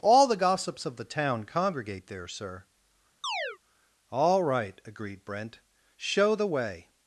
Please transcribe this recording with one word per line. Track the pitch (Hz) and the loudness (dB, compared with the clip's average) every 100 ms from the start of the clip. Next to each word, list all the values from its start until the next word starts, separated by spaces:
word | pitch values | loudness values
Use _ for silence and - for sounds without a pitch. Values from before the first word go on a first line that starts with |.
All | 190 254 | 8 8
the | 277 202 | 6 4
gossips | 185 185 - - 160 | 2 2 -2 -6 -8
of | 120 | -8
the | |
town | 117 156 143 117 | -6 -2 0 0
congregate | 104 165 196 147 107 95 - | -2 -2 0 -2 -8 -10 -10
there, | 95 87 | -12 -10
sir." | - 98 90 - _ _ _ _ _ - 906 523 - _ _ _ _ _ | -10 -10 -12 -18 _ _ _ _ _ -6 -6 -6 -10 _ _ _ _ _
"All | 120 160 190 | 0 2 2
right," | 160 127 101 - | 2 0 -2 -10
agreed | - 101 104 95 | -20 -12 -10 -10
Brent. | - 101 110 - _ _ _ _ | -10 -8 -8 -14 _ _ _ _
"Show | - - 208 | -2 2 2
the | 214 208 | 2 0
way!" | 147 113 85 - _ | 0 -2 -8 -16 _